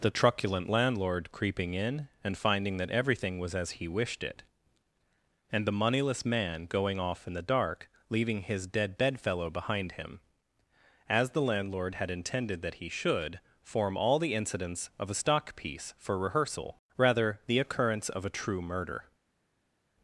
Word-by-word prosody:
The 110 - +5
truculent 105 -6 +3
landlord 100 -7 +2
creeping 95 -4 -1
in 125 +10 -2 0.2
and 100 -4 -2
finding 100 -2 +2
that 90 0 -2
everything 115 -6 +2
was 90 -1 -5
as 90 -3 -2
he 85 - -7
wished 115 +8 -1
it; - - -6 1.1
and 105 -1 +1
the 105 - +3
moneyless 125 +6 +2
man 95 -9 0
going 100 0 +1
off 90 -1 -3
in 90 - -7
the 85 -1 -5
dark 130 +8 +1 0.2
leaving 110 -2 +1
his 95 -1 -3
dead 100 0 -1
bedfellow 120 -10 +1
behind 90 +2 -2
him, - - -11 0.9
as 120 +4 +4
the 155 - +1
landlord 100 -6 0
had 95 0 -2
intended 95 +1 -3
that - - -4
he - - -9
should, - - -1 0.2
form 100 -3 -1
all 145 - +5
the 165 -9 +1
incidents 90 -5 -2
of 100 0 -4
a 100 - 0
stock 150 0 +2
piece - - -7
for 100 - -2
rehearsal 130 +11 -1 0.2
rather 115 -4 +5
the 120 +1 +5
occurrence 115 -6 +1
of 95 +1 -5
a 100 - -4
true 95 -4 -2
murder. 90 +1 -5
100 Hz, 160 wpm, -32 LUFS, 90-120 Hz, 1.1 s, The